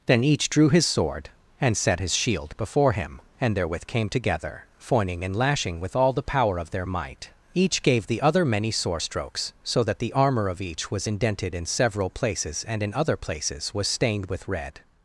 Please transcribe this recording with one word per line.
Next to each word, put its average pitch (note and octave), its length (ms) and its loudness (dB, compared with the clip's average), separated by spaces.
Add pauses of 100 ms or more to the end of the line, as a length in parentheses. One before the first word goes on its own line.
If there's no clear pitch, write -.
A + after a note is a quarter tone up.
Then B2 180 6
each D3 260 2
drew D3+ 200 6
his E3 160 6
sword D#2 440 -2 (300)
and A#2+ 180 2
set F2+ 220 2
his F2+ 140 -2
shield D#2+ 440 -2
before C3+ 360 2
him, D#2 280 -6 (220)
and A2+ 140 2
therewith E2+ 300 -2
came A2 240 -2
together, G2 560 -2 (120)
foining F#2 460 0
and F#2+ 120 -4
lashing A#2 440 0
with F#2 160 -6
all C3 180 4
the C#3 100 -2
power A2+ 340 0
of E2 120 -6
their F#2 160 -4
might. - 460 -6 (220)
Each F3+ 280 2
gave B2 260 2
the A2+ 140 0
other D#3+ 240 4
many A2 260 0
sore E2+ 300 -2
strokes, - 540 -6 (100)
so - 200 0
that G#2+ 160 -2
the A2 120 -2
armor C3 380 2
of F#2 120 -6
each F2 300 -6
was G#2 160 -2
indented G2+ 480 0
in F2 100 -4
several G2+ 460 0
places - 580 -4
and A2 140 -2
in G#2 120 -2
other C#3 220 0
places - 580 -6
was G2+ 140 0
stained G#2+ 380 0
with F#2 220 -6
red. D#2 320 -6 (240)